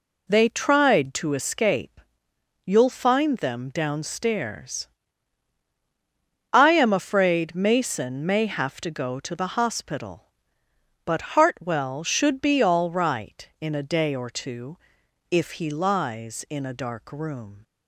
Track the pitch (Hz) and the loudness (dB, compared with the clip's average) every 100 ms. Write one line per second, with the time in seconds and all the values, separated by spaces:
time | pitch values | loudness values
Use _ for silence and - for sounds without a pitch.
0 | _ _ - 208 226 - - 285 285 196 | _ _ 2 4 4 0 2 4 6 4
1 | 135 - 156 139 - - 214 135 71 - | 2 -4 -4 -4 -4 -2 0 0 -6 -20
2 | _ _ _ _ _ _ - 208 254 - | _ _ _ _ _ _ 2 4 4 4
3 | 247 262 311 254 131 120 131 165 151 151 | 2 2 2 0 -4 -6 -6 -4 -2 -2
4 | 151 - 233 214 117 95 131 - - _ | -6 -4 -4 -4 -6 -10 -12 -12 -12 _
5 | _ _ _ _ _ _ _ _ _ _ | _ _ _ _ _ _ _ _ _ _
6 | _ _ _ _ _ 240 294 339 233 190 | _ _ _ _ _ 6 8 6 4 2
7 | - 202 185 170 165 180 208 247 240 - | 0 2 4 2 -2 0 2 2 0 -6
8 | 127 131 160 202 220 - 135 - 175 151 | -6 -4 -2 0 -2 -2 -4 -4 -10 -6
9 | 127 131 - 165 185 - 233 - - 143 | -6 -6 -8 -6 -4 -2 -2 -4 -8 -8
10 | 107 85 _ _ _ _ _ _ _ _ | -8 -14 _ _ _ _ _ _ _ _
11 | - 160 - - 311 - 170 156 131 135 | -4 -4 0 4 4 4 -4 -2 -2 -6
12 | 170 - 294 269 294 285 202 170 175 175 | -4 0 0 0 0 4 4 2 0 0
13 | 165 120 101 - - _ 156 147 139 170 | -2 -2 -8 -20 -20 _ -4 -4 -2 0
14 | 156 135 120 - 143 120 127 170 _ _ | 0 -2 -6 -8 -10 -10 -12 -16 _ _
15 | _ _ _ 175 156 - 160 147 190 196 | _ _ _ -2 -2 -6 -8 -2 0 0
16 | 139 113 113 - - 147 135 123 127 117 | -2 -6 -10 -12 -10 -8 -8 -6 -8 -8
17 | - 143 156 135 104 101 110 _ | -12 -10 -8 -8 -12 -18 _ _